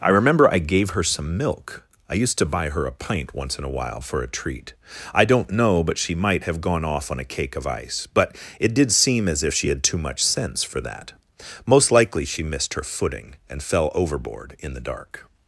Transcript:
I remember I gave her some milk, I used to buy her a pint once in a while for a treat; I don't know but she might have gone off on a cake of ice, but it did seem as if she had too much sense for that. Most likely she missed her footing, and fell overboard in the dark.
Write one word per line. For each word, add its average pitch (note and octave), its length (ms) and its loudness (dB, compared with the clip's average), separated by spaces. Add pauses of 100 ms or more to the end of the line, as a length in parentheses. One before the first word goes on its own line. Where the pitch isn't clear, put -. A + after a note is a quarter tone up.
I F2 60 6
remember C3 420 8
I F#2 60 2
gave F#2 340 2
her F#2 120 -2
some D#2 340 -2
milk, - 460 -6 (260)
I - 60 -4
used A#2+ 240 0
to - 60 4
buy D#2+ 240 -2
her D2 180 -2
a C2 40 -6
pint C#2+ 440 -6
once C2+ 240 -6
in C#2 40 -8
a C#2 60 -6
while B1 320 -6
for C#2 220 -4
a B1 40 -8
treat; - 460 -10 (400)
I G#2+ 120 8
don't A#2 260 2
know G2 320 4
but D#2+ 160 0
she - 160 -2
might F#2 300 0
have E2 180 -4
gone E2+ 240 0
off D2+ 260 -4
on C2 80 -4
a B1+ 100 -10
cake - 280 -6
of C2+ 100 -6
ice, B1+ 460 -6
but - 240 2 (240)
it A2+ 120 2
did B2+ 200 4
seem A#2 340 2
as D#2 160 0
if C#2+ 100 0
she - 180 -2
had C#2 120 -2
too - 160 0
much D2 260 -4
sense - 380 -2
for - 200 -6
that. - 320 -12 (520)
Most C3+ 240 6
likely A#2 340 4
she D#2+ 200 -6
missed D2 300 -4
her D2+ 100 -6
footing, C2 500 -6 (160)
and C#2+ 100 -8
fell D#2+ 320 0
overboard C2 680 -4
in C#2+ 140 -10
the B1 120 -10
dark. - 420 -12 (200)